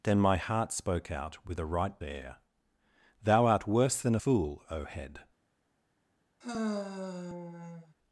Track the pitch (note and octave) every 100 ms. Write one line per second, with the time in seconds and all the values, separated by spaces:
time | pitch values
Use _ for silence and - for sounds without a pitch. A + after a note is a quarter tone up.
0 | - G2+ G2 F#2+ - A2+ A2 - - F2
1 | - D2+ D2+ - - E2+ D#2+ E2+ G2 -
2 | D2 C#2+ C2 - _ _ _ _ _ _
3 | _ _ G#2+ A2 A#2+ G2+ - A2 C3+ -
4 | B2 A2 - A#2+ D2+ D2 - D#2+ D2 -
5 | C#2 C#2+ - _ _ _ _ _ _ _
6 | _ _ _ _ A#3+ A#3 A3 G#3 G3 F#3+
7 | F#3+ F3+ F3 F3 F3 E3+ E3+ E3+ D#3+ _
8 | _